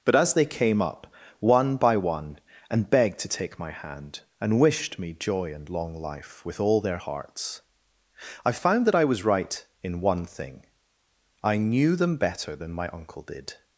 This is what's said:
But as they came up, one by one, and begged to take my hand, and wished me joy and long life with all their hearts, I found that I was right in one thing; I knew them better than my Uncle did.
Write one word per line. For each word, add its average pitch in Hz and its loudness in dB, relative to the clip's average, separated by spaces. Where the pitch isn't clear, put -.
But - 4
as 170 4
they 156 4
came 110 2
up, - -4
one 127 4
by 117 4
one, 78 -2
and 110 0
begged 117 4
to - -8
take - -8
my 80 -8
hand, 73 -14
and 107 2
wished 151 2
me 85 -8
joy 92 -4
and 73 -12
long 85 -6
life 76 -12
with 85 -8
all 107 4
their 95 -2
hearts, - -10
I 120 2
found 226 2
that 202 4
I 165 4
was 110 0
right 95 0
in 87 -6
one 90 0
thing; 67 -14
I 107 2
knew 127 2
them 175 0
better - -4
than 82 -10
my 87 -6
Uncle 80 -14
did. 69 -14